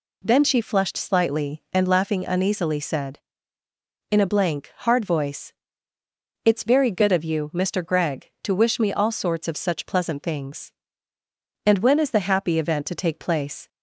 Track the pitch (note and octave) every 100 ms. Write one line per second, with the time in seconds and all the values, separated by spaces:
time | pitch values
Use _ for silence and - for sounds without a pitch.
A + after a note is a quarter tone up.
0 | _ _ F#3+ C4 C#4+ B3 - G3 G3 -
1 | - F#3 F3 D3+ C#3+ D3+ _ F#3 F#3 F#3
2 | G3 F#3+ F3+ F3+ F#3+ G#3 D#3+ D3+ - D3+
3 | C#3 C3+ _ _ _ _ _ _ _ _
4 | _ G#3 F#3+ G#3 F#3 D3 - - - B3
5 | G3 E3 C#3+ C#3 - _ _ _ _ _
6 | _ _ _ _ A3+ A3+ - C4 C4 F3+
7 | G#3 F3 D#3+ D#3 D3+ E3+ F#3+ F#3 E3 F3+
8 | E3 C3+ - _ - F#3 A3+ - G#3 -
9 | G#3+ - F3+ E3 - D#3 - E3 - F#3
10 | F3 D3 - D3+ C3+ C#3 - _ _ _
11 | _ _ _ _ _ _ - G3+ A3+ D4
12 | D4+ G#3 F3+ F#3+ F3+ D#3+ D#3 D3+ - F3
13 | E3+ D3+ - D#3+ C#3+ - - _